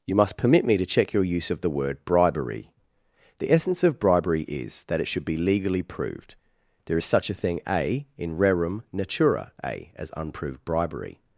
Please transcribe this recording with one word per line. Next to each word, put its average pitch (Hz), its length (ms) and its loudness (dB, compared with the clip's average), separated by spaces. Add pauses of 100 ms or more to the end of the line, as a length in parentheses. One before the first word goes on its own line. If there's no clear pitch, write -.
You 92 100 -4
must 101 220 4
permit 135 280 4
me 113 120 4
to 92 100 0
check - 260 2
your 101 120 2
use 87 260 -2
of 80 100 -4
the 87 100 0
word 69 340 -4
'bribery.' 73 640 2 (680)
The 80 120 -4
essence 165 340 2
of 156 140 2
bribery 87 440 2
is, 65 420 -8
that 82 160 -2
it - 80 -2
should - 160 -4
be 80 120 -2
legally 92 460 0
proved; - 540 -10 (500)
there 82 120 0
is 82 80 0
such - 260 0
a 95 40 -2
thing 87 320 -4
a 95 400 -2 (100)
in 82 200 -6
rerum 92 460 2 (100)
natura 98 600 0 (100)
a 53 320 -8
as - 220 -10
unproved 76 480 -8
bribery. 76 560 -4 (160)